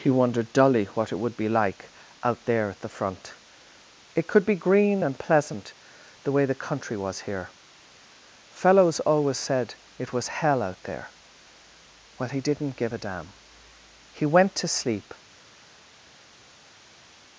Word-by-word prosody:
He 145 - +2
wondered 120 -3 +2
dully 135 -5 +5
what 110 +2 -4
it - - -3
would 120 +1 -4
be 110 - -2
like 110 -5 0 0.3
out 120 0 -1
there 110 -4 +1
at 95 - -16
the 115 - -9
front. 95 -3 -7 0.8
It 165 -1 +1
could 210 +2 +4
be 215 - +4
green 200 +1 +3
and 135 -5 -2
pleasant, 150 - 0 0.5
the 140 - -1
way 140 0 +3
the 135 - -1
country 135 -4 -6
was 95 -2 -5
here. 95 -3 -7 1.0
Fellows 185 -3 +5
always 145 -3 +2
said 125 -4 -2 0.2
it 125 0 -8
was 120 -2 -2
hell 145 -6 +1
out 95 -2 -7
there. - - -9 1.1
Well, 125 -1 -5
he 135 0 -3
didn't 145 -1 -3
give 120 -1 -3
a 115 - -6
damn. 90 -8 -9 0.8
He 155 - -2
went 185 +5 +5
to 175 - -1
sleep. 115 - -2
130 Hz, 150 wpm, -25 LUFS, 110-150 Hz, 1.1 s, dully